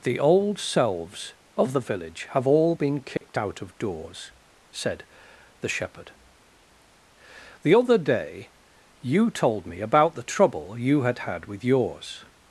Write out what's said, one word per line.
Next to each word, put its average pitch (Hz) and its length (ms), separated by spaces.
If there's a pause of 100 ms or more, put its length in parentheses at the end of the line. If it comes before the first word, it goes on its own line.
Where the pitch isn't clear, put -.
"The 131 160
Old 190 380
Selves 98 760 (200)
of 131 180
the 139 60
village 87 520
have 131 160
all 160 260
been 147 300
kicked - 360
out 104 280
of 98 160
doors," 82 520 (380)
said - 380 (540)
the 113 80
Shepherd. - 440 (1500)
"The 147 100
other 240 240
day 104 540 (500)
you 185 300
told 107 340
me 87 160
about 151 320
the 131 80
trouble 107 560
you 135 240
had 127 240
had 87 220
with 101 180
yours. 120 600 (260)